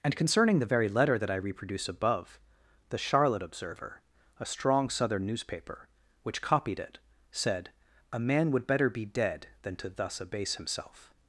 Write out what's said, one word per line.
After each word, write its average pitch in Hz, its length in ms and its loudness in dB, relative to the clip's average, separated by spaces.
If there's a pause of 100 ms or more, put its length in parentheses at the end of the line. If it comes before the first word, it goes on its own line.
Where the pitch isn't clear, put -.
And 147 120 2
concerning 208 440 4
the 117 120 0
very 117 180 4
letter 120 300 4
that 98 120 0
I 95 40 0
reproduce 98 520 -4
above, 101 520 -2 (500)
the 120 80 -4
Charlotte 135 460 2
Observer, - 580 -10 (380)
a 117 60 -6
strong 135 440 2
Southern 107 360 0
newspaper, - 640 -8 (340)
which - 180 -4
copied - 380 0
it, - 200 -12 (320)
said: 92 400 -4 (420)
A 120 60 -4
man 143 320 2
would 127 140 0
better 135 240 2
be 113 140 -4
dead 104 440 -2 (160)
than 95 140 -6
to 95 120 -10
thus 95 320 -6
abase 98 340 -6
himself. - 580 -10 (160)